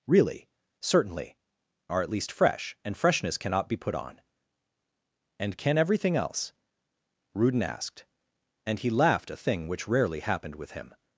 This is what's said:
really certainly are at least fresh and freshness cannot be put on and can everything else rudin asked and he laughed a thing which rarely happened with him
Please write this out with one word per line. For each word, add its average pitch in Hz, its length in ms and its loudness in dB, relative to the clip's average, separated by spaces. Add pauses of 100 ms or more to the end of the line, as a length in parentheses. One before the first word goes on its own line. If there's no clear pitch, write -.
really 135 400 4 (320)
certainly 98 580 0 (500)
are 92 140 0
at 85 80 -4
least 107 220 -4
fresh - 520 0
and 101 140 -6
freshness 151 400 0
cannot 95 320 -2
be 113 80 -2
put - 180 -4
on 65 260 -10 (1160)
and 98 180 -4
can 147 200 0
everything 175 400 2
else - 360 -4 (800)
rudin 120 300 2
asked - 420 -8 (600)
and 107 140 -2
he 123 100 -2
laughed 120 420 2
a 76 60 -8
thing 85 300 -2
which 87 200 -6
rarely 101 340 0
happened 87 340 -4
with 73 160 -12
him 62 240 -14 (220)